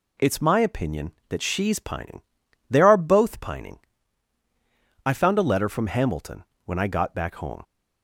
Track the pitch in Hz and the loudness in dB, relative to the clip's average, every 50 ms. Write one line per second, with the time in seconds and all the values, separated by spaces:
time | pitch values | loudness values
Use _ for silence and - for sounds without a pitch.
0 | _ _ _ - 135 143 - - 151 156 185 226 233 208 - - 90 76 78 76 | _ _ _ -2 -2 -2 0 0 0 2 2 2 0 0 -2 -6 -6 -6 -6 -6
1 | 73 82 _ _ _ _ - 82 - - - - 196 214 214 - _ - - - | -8 -10 _ _ _ _ -8 -6 -6 -6 -4 -2 -2 -2 -2 -4 _ -10 -10 -10
2 | - - - - _ _ _ _ _ _ _ _ _ _ 113 139 175 202 220 190 | -10 -14 -18 -20 _ _ _ _ _ _ _ _ _ _ 4 6 8 8 8 6
3 | 165 151 190 208 233 220 - - - - 71 - - - - _ _ _ _ _ | 6 4 4 4 4 2 -4 -10 -10 -10 -10 -10 -10 -14 -18 _ _ _ _ _
4 | _ _ _ _ _ _ _ _ _ _ _ _ _ _ _ _ _ _ _ _ | _ _ _ _ _ _ _ _ _ _ _ _ _ _ _ _ _ _ _ _
5 | _ 131 135 - 170 180 202 214 190 143 95 95 104 104 - - 113 101 - 123 | _ -4 0 2 2 2 2 2 2 2 2 2 0 -2 -2 -4 -4 -2 -2 0
6 | 135 127 87 73 - - - 50 - _ _ _ _ - 92 87 98 101 92 85 | 0 0 -2 -4 -8 -12 -16 -16 -18 _ _ _ _ -6 -4 -2 -2 -2 0 -2
7 | 87 - _ 90 85 85 - - - 71 53 - - _ _ _ _ _ _ _ | -2 -2 _ -6 -6 -6 -6 -8 -10 -10 -10 -12 -16 _ _ _ _ _ _ _